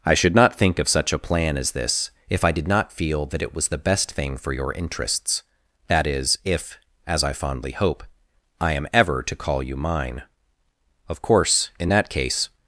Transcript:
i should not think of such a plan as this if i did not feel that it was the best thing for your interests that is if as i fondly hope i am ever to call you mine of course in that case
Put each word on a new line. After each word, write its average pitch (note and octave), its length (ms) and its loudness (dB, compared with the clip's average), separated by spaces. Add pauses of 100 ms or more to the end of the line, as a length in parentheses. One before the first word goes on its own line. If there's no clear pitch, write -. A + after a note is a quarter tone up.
i D#2+ 80 4
should E2+ 220 4
not A#2 200 6
think F#2 240 2
of D2 100 0
such - 240 2
a D#2 60 -2
plan D#2+ 380 0
as C2 140 -4
this - 380 -4 (200)
if F#2 140 0
i E2+ 80 4
did D#2+ 160 -2
not G2+ 260 0
feel D2+ 340 -2
that D2+ 140 -6
it - 120 -6
was D#2 140 -2
the - 100 -4
best F#2+ 340 0
thing C#2 260 -4
for C#2+ 160 -6
your C2 200 -4
interests - 680 -4 (440)
that D#2 200 2
is C2+ 360 0
if - 360 -4 (260)
as D#2+ 180 -2
i C#2+ 100 -2
fondly C2+ 380 -6
hope E2+ 320 -2 (560)
i E2 140 0
am D2 200 -2
ever F2 280 4
to - 140 -6
call C2+ 260 -2
you C2 140 -6
mine C#2 480 -4 (840)
of - 120 -8
course - 580 4
in F2 120 0
that G2+ 200 4
case - 400 -2 (180)